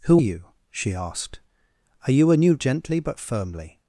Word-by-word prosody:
"Who 170 Hz, 0 st, +7 dB
you?" 90 Hz, -, 0 dB, 0.3 s
she 100 Hz, -, -4 dB
asked. 90 Hz, -2 st, -8 dB, 0.7 s
"Are 130 Hz, -, +2 dB
you 155 Hz, +4 st, +6 dB
a 165 Hz, -, +6 dB
new 165 Hz, 0 st, +5 dB
gently 155 Hz, +5 st, -2 dB
but 155 Hz, -2 st, -7 dB
firmly. 90 Hz, -7 st, -8 dB
130 Hz, 170 wpm, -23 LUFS, -, 0.7 s, Who